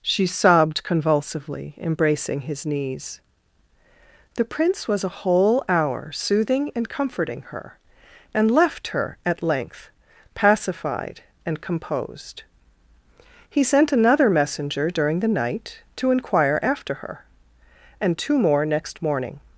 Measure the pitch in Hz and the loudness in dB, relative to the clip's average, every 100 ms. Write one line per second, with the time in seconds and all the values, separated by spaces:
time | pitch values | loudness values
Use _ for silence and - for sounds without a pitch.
0 | - - 185 - 190 170 156 151 - 170 | -4 -2 -2 2 4 6 4 -2 -2 -2
1 | 151 151 - 151 139 139 143 - 165 160 | 2 0 0 -10 -8 -10 -10 -8 -6 0
2 | 156 147 - 143 131 143 156 143 135 135 | 0 0 -4 -6 -6 -8 -4 -4 -4 -8
3 | - - _ _ _ _ _ _ _ _ | -12 -18 _ _ _ _ _ _ _ _
4 | _ _ _ - 220 - 330 392 - 202 | _ _ _ -4 -4 0 0 0 -2 -2
5 | 185 - 190 180 202 247 - 175 151 120 | -2 -4 2 4 4 2 2 0 0 -4
6 | 151 - - 208 220 262 294 240 233 - | -8 -10 0 0 2 0 -2 -4 -6 -4
7 | 277 - 170 127 - - - - _ _ | -4 -2 -6 -6 -10 -12 -12 -20 _ _
8 | - - _ 220 220 262 339 - - 147 | -20 -20 _ 0 4 4 2 0 -6 -4
9 | 107 - 180 165 170 139 - - - _ | -4 -4 -4 -2 0 -2 -4 -12 -20 _
10 | _ _ _ - 208 214 - 170 151 120 | _ _ _ 2 4 4 0 -4 -4 -4
11 | - - _ _ - 156 - 170 - 139 | -6 -12 _ _ -6 -6 -4 -6 -2 -4
12 | - - - - - _ _ _ _ _ | -4 -10 -16 -18 -20 _ _ _ _ _
13 | _ _ _ - _ - 262 277 302 254 | _ _ _ -20 _ 0 4 4 4 4
14 | 220 285 247 165 143 - 143 143 151 170 | 4 6 4 4 2 -2 -6 -2 -2 0
15 | 147 165 220 180 120 196 - - _ - | 0 0 0 0 -2 -4 -10 -20 _ -4
16 | 262 254 - 180 139 151 247 277 - 135 | 0 0 2 2 4 2 0 -4 -6 -8
17 | - - _ _ _ _ _ _ - _ | -8 -14 _ _ _ _ _ _ -20 _
18 | 175 165 - 294 185 143 156 151 - - | -2 -2 0 2 4 4 2 -2 -4 -6
19 | 156 139 123 139 - | -2 -2 -4 -10 -20